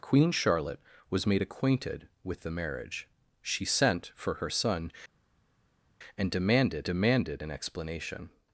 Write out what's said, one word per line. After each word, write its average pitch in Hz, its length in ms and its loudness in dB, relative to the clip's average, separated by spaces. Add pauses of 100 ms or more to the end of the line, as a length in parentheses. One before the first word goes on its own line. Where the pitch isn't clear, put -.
Queen 151 300 4
Charlotte 85 480 0 (320)
was 95 160 0
made 98 160 4
acquainted 107 640 -2 (160)
with 90 180 -6
the 85 80 -6
marriage: 78 580 -6 (320)
she - 260 -4
sent 98 500 2
for - 200 -4
her 87 140 -4
son, 85 420 -2 (1200)
and 98 160 -2
demanded 98 560 2
demanded 92 580 0
an 78 80 -8
explanation. 80 800 -8 (240)